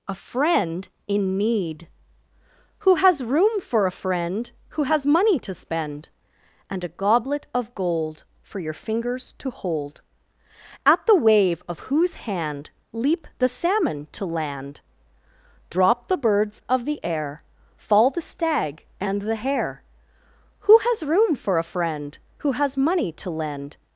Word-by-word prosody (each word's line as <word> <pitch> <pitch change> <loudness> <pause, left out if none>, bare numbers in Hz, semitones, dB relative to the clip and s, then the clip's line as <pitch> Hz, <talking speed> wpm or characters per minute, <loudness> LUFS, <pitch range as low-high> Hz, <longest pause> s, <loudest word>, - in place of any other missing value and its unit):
A 195 - -4
FRIEND 195 - 0 0.2
IN 200 -2 0
NEED 190 -7 -1 0.9
Who 380 -3 +6
has 360 -6 +4
room 380 - +2
for 220 - +1
a 185 - +1
friend 185 +5 -3 0.2
Who 305 - -1
has 295 0 +1
money 345 +6 +5
to 195 - -6
spend, 155 -3 -4 0.6
And 190 -2 -5
a 175 - -4
goblet 235 - +1
of 245 -1 -2
gold 165 -5 -2 0.2
For 200 - -9
your 155 -3 -4
fingers 235 - -4
to 265 - -5
hold, 155 -9 -5 0.8
At - - +6
the 445 - +7
wave 210 - +4
of 175 -2 -7
whose 330 +6 +1
hand 155 -8 -5 0.2
Leap 290 +9 -1
the 255 - +3
salmon 255 - 0
to 195 - -2
land, 145 -5 -5 0.9
Drop 210 +8 +3
the 370 - +1
birds 210 - +1
of 255 -1 +1
the 300 0 -2
air, 155 -2 -4 0.3
Fall 215 +4 +4
the 340 - -4
stag 305 - -2 0.2
and 200 +1 -2
the 220 +2 -2
hare. 270 +5 -2 0.8
Who 430 +2 +9
has 470 -6 0
room 330 +4 +3
for 195 -8 0
a - - -1
friend 165 -4 -4 0.2
Who 285 -2 0
has 285 0 0
money 275 - +1
to 180 - -5
lend? 150 -3 -5
210 Hz, 150 wpm, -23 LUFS, -, 0.9 s, Who